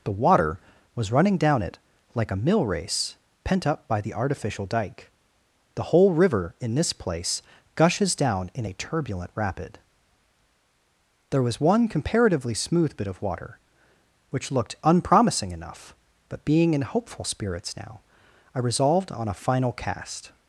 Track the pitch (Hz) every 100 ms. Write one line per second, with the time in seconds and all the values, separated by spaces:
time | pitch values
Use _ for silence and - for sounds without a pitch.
0 | - 98 143 185 78 - _ _ _ -
1 | 101 123 196 185 151 135 85 - _ _
2 | _ 120 107 98 131 220 123 80 82 -
3 | - - _ _ - 185 147 - - 107
4 | 104 98 135 - 107 - 98 113 95 -
5 | - _ _ _ _ _ _ - - 165
6 | 196 160 185 107 87 _ 120 123 170 -
7 | - 85 90 - _ - _ - 165 -
8 | 196 - 139 95 90 139 104 92 - 160
9 | 139 92 90 - 101 87 82 - _ _
10 | _ _ _ _ _ _ _ _ _ _
11 | _ _ _ 139 123 113 147 214 226 156
12 | - 226 233 160 120 113 - 170 156 -
13 | 98 92 98 85 - - _ _ _ _
14 | _ _ _ 135 - 135 107 - 151 175
15 | - 190 233 - 95 85 80 - - -
16 | _ _ _ - - 156 170 147 135 240
17 | - - - - 101 85 - - - 113
18 | _ _ _ _ _ 135 123 117 139 175
19 | 190 - 113 95 - 127 127 - - 85
20 | - - - _